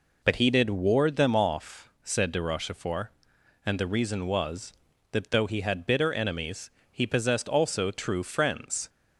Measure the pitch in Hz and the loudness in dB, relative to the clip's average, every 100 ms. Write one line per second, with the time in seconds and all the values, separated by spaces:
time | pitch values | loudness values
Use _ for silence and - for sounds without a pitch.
0 | _ _ - - 123 127 113 98 95 123 | _ _ -2 4 4 4 2 2 4 4
1 | 151 143 139 113 95 76 - - - _ | 2 2 2 4 2 0 -8 -18 -20 _
2 | - - 92 87 82 80 - - 87 85 | -4 0 0 0 -2 -2 -4 -8 -4 -4
3 | 107 _ _ _ _ _ - 98 92 107 | -6 _ _ _ _ _ -4 0 0 0
4 | 113 104 90 98 78 85 - _ _ _ | 0 -2 0 0 0 -6 -12 _ _ _
5 | _ 107 - 113 107 107 98 92 87 131 | _ -6 0 0 2 -2 -2 -2 0 2
6 | 156 110 110 85 80 90 - _ _ - | 2 0 -2 -2 -6 -8 -14 _ _ -6
7 | 120 127 117 120 - 147 160 - 95 - | -2 0 0 0 0 0 0 0 -2 -2
8 | - 92 90 - 151 90 - - - _ | -4 -2 -2 0 0 -2 -8 -8 -8 _
9 | _ | _